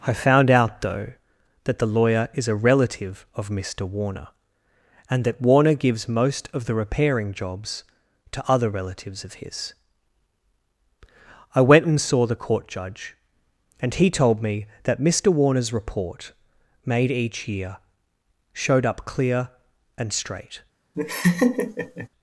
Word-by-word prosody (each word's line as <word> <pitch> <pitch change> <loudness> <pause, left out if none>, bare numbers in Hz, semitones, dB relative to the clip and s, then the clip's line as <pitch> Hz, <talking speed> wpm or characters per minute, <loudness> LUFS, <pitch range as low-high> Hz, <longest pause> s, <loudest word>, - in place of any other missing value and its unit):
I 125 - 0
found 130 +3 +5
out, 120 -4 +4
though, - - -5 0.6
that - - -2
the - - 0
lawyer 115 +1 +2
is 135 -3 -4
a 110 - +1
relative 115 -4 +1
of 105 -3 -8
Mister 100 0 -6
Warner, 100 0 -7 0.8
and 130 -1 0
that 120 - -2
Warner 145 +5 +6
gives 120 -6 -1
most 120 +4 -1
of 140 -5 -5
the 120 - -2
repairing 110 -1 -1
jobs 95 +2 -8 0.5
to - - -4
other 125 -3 +3
relatives 95 0 -8
of - - -15
his. - - -10 1.8
I 130 - +5
went 150 +6 +9
and 155 -3 +2
saw 125 -4 +2
the 120 -1 -4
court 110 -2 -2
judge, 95 +4 -11 0.6
and 125 -1 -3
he 185 +8 +4
told 120 - +2
me 105 -1 -4 0.2
that 125 0 -1
Mister 170 +6 +4
Warner's 135 -7 +2
report, 100 -5 -7 0.5
made 125 +2 +1
each 120 -3 -4
year, 95 -3 -7 0.8
showed 130 -2 +2
up 110 - -4
clear 125 -2 -2 0.5
and 110 -5 -5
straight." - - -6
120 Hz, 135 wpm, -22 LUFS, 105-130 Hz, 1.8 s, went